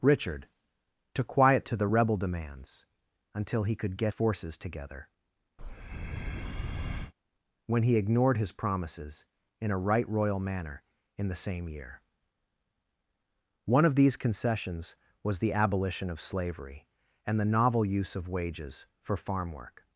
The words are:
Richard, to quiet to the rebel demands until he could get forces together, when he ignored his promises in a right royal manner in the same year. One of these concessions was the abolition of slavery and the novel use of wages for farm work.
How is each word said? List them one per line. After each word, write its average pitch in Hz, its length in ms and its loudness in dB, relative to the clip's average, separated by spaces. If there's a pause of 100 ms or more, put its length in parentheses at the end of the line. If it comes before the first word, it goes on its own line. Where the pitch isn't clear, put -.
Richard, 92 460 2 (640)
to 131 100 -2
quiet 131 440 6
to 117 100 -2
the 104 120 2
rebel 110 280 4
demands 82 720 -6 (500)
until 104 300 -2
he 107 100 0
could 92 220 -4
get 107 180 0
forces 104 480 0
together, 71 540 -10 (2500)
when 117 180 2
he 120 120 6
ignored 117 420 4
his 107 120 0
promises 87 760 -4 (360)
in 110 100 -2
a 95 80 0
right 104 300 2
royal 104 320 0
manner 92 420 -6 (340)
in 101 120 -2
the 90 80 -2
same 87 320 -4
year. 67 340 -12 (1600)
One 131 200 6
of 151 100 4
these 139 220 6
concessions 101 800 -2 (260)
was 101 160 0
the 107 140 2
abolition 98 580 0
of 80 100 -6
slavery 78 680 -6 (360)
and 107 140 0
the 107 60 2
novel 113 400 4
use 98 320 -2
of 90 120 -6
wages 82 580 -6 (140)
for - 160 -2
farm 92 360 -4
work. - 340 -16 (100)